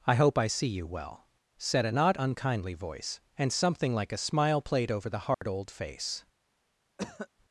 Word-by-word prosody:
"I 125 - +7
hope 145 +2 +7
I 115 - +4
see 140 - +1
you 95 -8 -4
well," 90 +2 -10 0.3
said 125 - +2
a 110 - 0
not 160 +10 +5
unkindly 125 -8 -1
voice, - - -7 0.2
and 135 -4 +1
something 155 -9 +2
like 105 0 -2
a 105 - -2
smile 150 -1 +3
played 125 -6 0
over 105 -2 -3
the - - -6
hard - - 0
old 95 0 -5
face. - - -5
125 Hz, 175 wpm, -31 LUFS, 105-145 Hz, 0.3 s, I